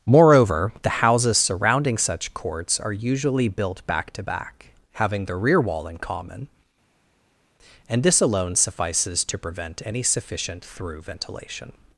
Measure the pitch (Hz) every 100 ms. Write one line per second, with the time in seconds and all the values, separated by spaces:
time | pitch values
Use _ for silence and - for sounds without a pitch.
0 | - 139 160 143 110 78 101 - - -
1 | 117 120 120 107 - 92 104 131 143 110
2 | - 85 - - 90 80 87 - 110 104
3 | 117 135 143 131 117 95 98 92 - 80
4 | - - 101 90 - _ - _ _ -
5 | 107 104 95 90 117 175 107 80 80 90
6 | - 87 90 90 139 _ _ _ _ _
7 | _ _ _ _ _ _ - - - 117
8 | 165 170 156 98 90 90 - - 85 85
9 | 98 85 - 98 85 85 82 82 110 117
10 | - - - - - 90 - - 90 78
11 | - - - - - - - - _